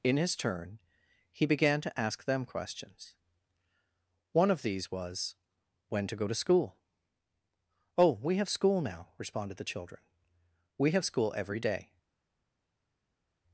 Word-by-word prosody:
In 130 +2 +4
his 175 +4 +2
turn, 90 +4 -4 0.5
he 155 - +1
began 150 -1 +4
to 135 - -6
ask 110 -1 -2
them 135 -1 0
questions. - - -9 1.1
One 175 +5 +6
of 175 -7 0
these 95 -5 -3
was, 95 +1 -5 0.5
"When 100 -2 -1
to 110 - -5
go 105 -1 -2
to 115 - -3
school?" 180 +7 +3 1.2
"Oh, 175 -8 +7
we 165 - 0
have 205 -1 0
school 195 -1 +3
now," 90 - -7
responded 100 -4 -7
the - - -6
children. 90 +1 -9 0.8
"We 145 +3 +4
have 190 -2 +3
school 110 -8 +1
every 105 +1 -4
day." - - -2
125 Hz, 135 wpm, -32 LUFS, 100-160 Hz, 1.2 s, Oh